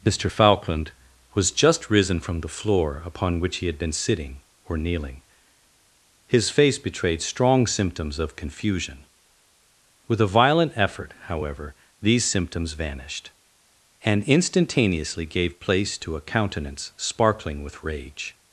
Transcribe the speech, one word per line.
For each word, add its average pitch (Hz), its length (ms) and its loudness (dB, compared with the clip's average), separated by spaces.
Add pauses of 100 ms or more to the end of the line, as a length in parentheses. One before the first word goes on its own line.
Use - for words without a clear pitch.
Mister - 260 0
Falkland 92 640 4 (420)
was 95 160 2
just - 400 2
risen 92 300 4
from 85 200 -4
the 82 140 -10
floor 80 500 0
upon 87 360 -2
which 90 160 -2
he 90 100 -4
had 80 120 -4
been 82 140 -4
sitting 71 480 -4 (240)
or 85 120 -4
kneeling. 78 460 -4 (1000)
His 113 240 2
face 143 300 4
betrayed 85 420 -2
strong 127 460 2
symptoms 80 520 -4
of 78 180 -4
confusion. 76 680 -6 (1000)
With 110 140 0
a 107 60 6
violent 139 480 4
effort, 98 380 -2 (120)
however, 73 500 -6 (260)
these 113 220 4
symptoms 85 500 -2
vanished, 76 580 -10 (720)
and 104 200 2
instantaneously 110 1000 2
gave 87 340 -2
place 101 400 0
to 82 160 -6
a 73 60 -6
countenance 78 760 -4
sparkling 85 680 0
with - 200 -14
rage. 71 560 -10 (140)